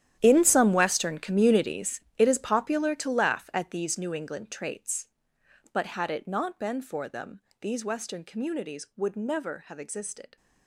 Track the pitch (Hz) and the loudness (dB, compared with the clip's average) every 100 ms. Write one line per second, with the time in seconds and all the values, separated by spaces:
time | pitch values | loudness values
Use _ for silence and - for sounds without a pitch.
0 | _ _ 226 294 339 269 220 180 185 - | _ _ 8 8 8 6 6 6 4 2
1 | 170 156 - 190 226 214 - 78 190 - | -4 -6 -2 4 6 6 2 -6 -8 -10
2 | _ - 226 240 - 214 240 302 302 294 | _ 2 4 4 2 0 0 -2 -2 -2
3 | 277 240 180 110 - 185 175 175 170 - | -2 2 2 0 -4 -6 -4 -6 -4 -4
4 | 180 160 151 147 - - 160 - - - | -4 -6 -8 -10 -12 -10 -10 -8 -8 -8
5 | - _ _ _ _ _ _ 196 165 - | -10 _ _ _ _ _ _ -4 -4 -4
6 | 170 156 - 196 359 - 214 262 262 151 | -4 -4 -4 -4 -4 -6 -6 -6 -6 -8
7 | 135 120 - - _ _ 202 233 214 226 | -8 -10 -12 -16 _ _ -6 -6 -4 -6
8 | - 175 165 220 294 320 160 147 - - | -6 -12 -10 -6 -4 -6 -8 -12 -14 -4
9 | 196 208 226 311 190 - - 147 147 208 | -4 -4 -4 -4 -6 -10 -14 -14 -10 -10
10 | 202 - - _ _ _ | -10 -14 -18 _ _ _